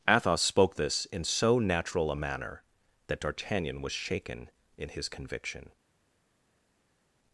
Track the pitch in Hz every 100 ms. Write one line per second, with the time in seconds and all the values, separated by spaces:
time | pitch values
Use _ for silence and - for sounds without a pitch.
0 | - 113 95 85 - - 95 - 73 -
1 | - 95 82 - 117 123 104 85 - 90
2 | 78 71 73 67 62 - _ _ _ _
3 | - 76 76 - - 104 76 69 67 -
4 | - 90 - 58 64 _ _ - 73 -
5 | 69 - 65 62 - - 64 _ _ _
6 | _ _ _ _ _ _ _ _ _ _
7 | _ _ _